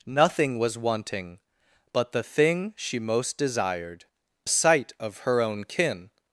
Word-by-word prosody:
Nothing 145 0 +3
was 115 0 -1
wanting 105 -6 -4 0.5
but 120 0 -1
the 120 -2 -1
thing 170 - +2
she 125 - -4
most 115 +2 -1
desired 95 -11 -3 0.4
sight 160 -7 +5
of 110 -3 -9
her 125 -2 +1
own 105 -3 -3
kin. 125 - -1
120 Hz, 135 wpm, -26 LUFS, 105-140 Hz, 0.5 s, sight